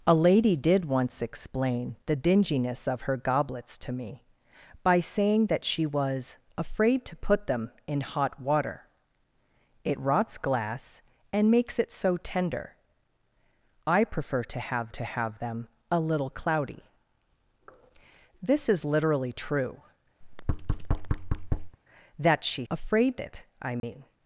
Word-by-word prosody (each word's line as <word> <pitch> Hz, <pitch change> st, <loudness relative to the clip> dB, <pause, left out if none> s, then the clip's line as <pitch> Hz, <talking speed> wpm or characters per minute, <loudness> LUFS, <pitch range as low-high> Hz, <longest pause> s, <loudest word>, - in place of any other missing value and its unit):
A 170 Hz, -, +9 dB
lady 185 Hz, +5 st, +7 dB
did 170 Hz, +5 st, +4 dB
once 130 Hz, -4 st, 0 dB
explain 125 Hz, +1 st, -3 dB
the 155 Hz, -, +2 dB
dinginess 145 Hz, -6 st, +2 dB
of 125 Hz, -2 st, -1 dB
her 135 Hz, -1 st, -1 dB
goblets 130 Hz, 0 st, -1 dB
to -, -, -6 dB
me 125 Hz, -4 st, -8 dB, 0.6 s
by 180 Hz, -1 st, +6 dB
saying 210 Hz, +5 st, +3 dB
that -, -, 0 dB
she 160 Hz, -, +2 dB
was 135 Hz, -3 st, -2 dB, 0.2 s
"afraid 225 Hz, +10 st, +2 dB
to 170 Hz, -, -7 dB
put 205 Hz, +4 st, +1 dB
them 120 Hz, -3 st, -2 dB, 0.2 s
in 145 Hz, -1 st, -2 dB
hot 140 Hz, 0 st, -2 dB
water. 145 Hz, +2 st, 0 dB, 1.0 s
It -, -, -1 dB
rots 175 Hz, +12 st, +1 dB
glass 120 Hz, -3 st, -3 dB, 0.3 s
and 210 Hz, +2 st, +5 dB
makes 240 Hz, 0 st, +3 dB
it 235 Hz, -, +1 dB
so 185 Hz, -2 st, +2 dB
tender! 180 Hz, 0 st, -3 dB, 1.1 s
I 180 Hz, +8 st, +5 dB
prefer 140 Hz, -, -3 dB
to 125 Hz, -, -7 dB
have 120 Hz, -2 st, -4 dB
to 115 Hz, +1 st, -7 dB
have 115 Hz, -2 st, -4 dB
them 115 Hz, -1 st, -6 dB, 0.2 s
a 170 Hz, -, +4 dB
little 155 Hz, -4 st, 0 dB
cloudy." 155 Hz, -4 st, -2 dB, 1.6 s
This 280 Hz, -1 st, +2 dB
is 185 Hz, -9 st, +3 dB
literally 150 Hz, -4 st, +2 dB
true, 135 Hz, -2 st, -3 dB, 2.4 s
that -, -, +5 dB
she 125 Hz, -, +1 dB
afraid 225 Hz, +9 st, +2 dB
it, -, -, -10 dB, 0.2 s
I 125 Hz, -, -4 dB
mean. 120 Hz, +3 st, -9 dB
145 Hz, 130 wpm, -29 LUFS, 125-180 Hz, 2.4 s, A